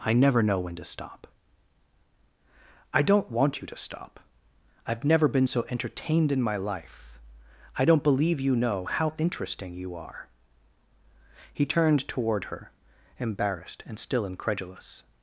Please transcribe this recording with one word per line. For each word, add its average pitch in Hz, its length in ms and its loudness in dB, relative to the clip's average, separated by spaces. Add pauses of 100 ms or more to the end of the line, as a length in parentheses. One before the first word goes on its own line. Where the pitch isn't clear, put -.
I 110 100 2
never 123 280 6
know 104 180 2
when 87 160 -6
to 85 100 -12
stop." - 420 -10 (1700)
"I 143 80 4
don't 196 300 4
want 127 300 0
you - 60 -10
to - 100 -10
stop. - 420 -10 (680)
I've 117 180 -4
never 156 220 4
been 131 200 4
so 123 240 0
entertained 147 640 0
in 135 100 0
my 107 160 0
life. - 640 -8 (580)
I 135 80 4
don't 156 180 6
believe 147 360 2
you 135 160 2
know 110 300 0
how 156 320 -2
interesting 98 560 -4
you 90 220 -8
are." - 340 -12 (1200)
He 143 120 0
turned 156 420 2
toward 113 380 -2
her, - 260 -12 (480)
embarrassed 101 680 -4
and 113 140 -8
still 117 260 0
incredulous. 92 760 -6 (200)